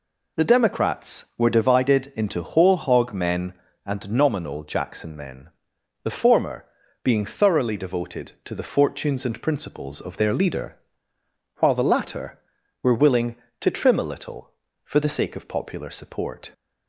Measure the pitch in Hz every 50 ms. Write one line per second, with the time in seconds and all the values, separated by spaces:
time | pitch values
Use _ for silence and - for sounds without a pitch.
0 | _ _ _ _ _ _ _ - 151 170 240 254 233 196 - - 107 90 - -
1 | - - - - - _ _ - 117 117 107 113 104 127 123 127 131 131 139 135
2 | 135 - _ 117 110 101 - 87 85 - - 160 175 190 190 160 - - 127 123
3 | 120 120 104 92 90 90 87 90 90 92 - _ _ _ _ _ _ 98 104 98
4 | - 101 107 123 147 139 110 92 85 73 71 76 76 - - 80 73 - - -
5 | - 82 78 73 71 67 64 65 67 82 _ _ _ _ _ _ _ _ _ _
6 | _ 113 - - - 240 240 165 101 76 64 60 - _ _ _ _ _ _ _
7 | _ 135 117 107 101 - - - 202 202 175 151 123 113 107 90 92 87 92 90
8 | 87 - - 82 73 - - _ _ - - 85 95 - - 143 143 - - -
9 | - 147 139 127 - 120 113 - - 160 156 143 - - - - 69 69 71 -
10 | - 95 - - 107 107 107 143 196 180 - 71 58 57 - _ _ _ _ _
11 | _ _ _ _ _ _ _ _ _ _ _ _ - 147 127 117 127 156 233 269
12 | - - - 78 67 67 - _ _ _ _ _ _ _ _ _ - 127 120 113
13 | 143 143 127 120 120 120 117 _ _ _ _ _ - 190 180 - - 269 214 135
14 | 92 76 71 - - - 55 60 - _ _ _ _ _ _ _ _ _ - 151
15 | 143 147 - - 107 90 - - - - - - - - - 82 73 73 - -
16 | - _ - - 90 71 - - - - - _ _ _ _ _ _